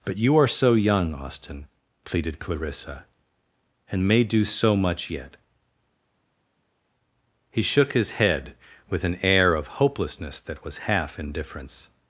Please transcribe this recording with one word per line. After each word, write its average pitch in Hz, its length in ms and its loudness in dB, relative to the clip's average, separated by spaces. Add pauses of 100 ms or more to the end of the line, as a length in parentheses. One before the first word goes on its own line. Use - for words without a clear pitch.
"But 98 140 -4
you 123 200 2
are 147 100 6
so 127 260 4
young, 101 400 2
Austin," 69 540 -12 (380)
pleaded 80 340 -4
Clarissa, 76 640 -8 (880)
"and 95 160 0
may 113 160 4
do 107 200 2
so 107 320 2
much 92 360 -2
yet." 76 260 -12 (2000)
He 113 120 -2
shook 139 320 2
his 113 180 2
head 80 440 0 (340)
with 90 160 -2
an 87 160 0
air 92 320 6
of 76 140 -2 (120)
hopelessness 98 640 -2
that - 240 -14
was - 240 -10
half 87 320 -2
indifference. 76 680 -10 (200)